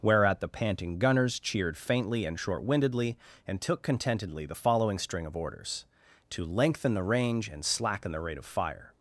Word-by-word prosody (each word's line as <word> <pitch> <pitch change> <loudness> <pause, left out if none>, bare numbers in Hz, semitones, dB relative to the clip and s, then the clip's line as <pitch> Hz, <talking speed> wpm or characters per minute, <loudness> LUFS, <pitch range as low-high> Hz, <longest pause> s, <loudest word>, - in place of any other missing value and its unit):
Whereat 105 -3 +6
the - - -4
panting 95 -6 -3
gunners 125 +2 +4
cheered 90 -7 -1
faintly 120 +2 0
and 80 +2 -5
short 90 +1 -3
windedly, 125 -4 +2 0.3
and 95 -1 -5
took 170 - -1
contentedly 110 - -1
the 80 +2 -9
following 110 -1 +3
string 85 -2 -4
of 75 - -11
orders 85 0 -6 0.4
to 90 - -5
lengthen 125 - +2
the 95 - -1
range 115 0 +1
and 75 -3 -11
slacken - - +1
the 80 0 -5
rate 80 -3 -5
of 65 - -13
fire. - - -4
105 Hz, 180 wpm, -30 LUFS, 85-120 Hz, 0.4 s, Whereat